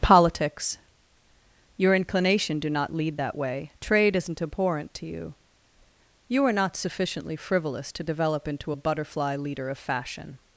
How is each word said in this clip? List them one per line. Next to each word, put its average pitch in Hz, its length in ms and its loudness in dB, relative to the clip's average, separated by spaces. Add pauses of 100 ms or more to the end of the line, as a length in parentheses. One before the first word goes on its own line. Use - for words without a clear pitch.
Politics - 760 4 (1040)
your 190 140 6
inclination 185 640 2
do 151 100 -2
not 147 240 0
lead 160 240 -2
that 139 220 -4
way; 139 380 -4 (100)
trade 208 340 4
isn't 170 240 -2
abhorrent 165 540 -2
to - 120 -12
you. 160 280 -10 (920)
You 269 200 2
are 247 80 2
not 196 200 0
sufficiently 165 640 -4
frivolous 151 560 -4
to - 100 -12
develop 156 460 -2
into 147 240 -6
a 147 60 -2
butterfly 147 600 -2
leader 139 340 -6
of 139 80 -8
fashion. - 580 -6 (200)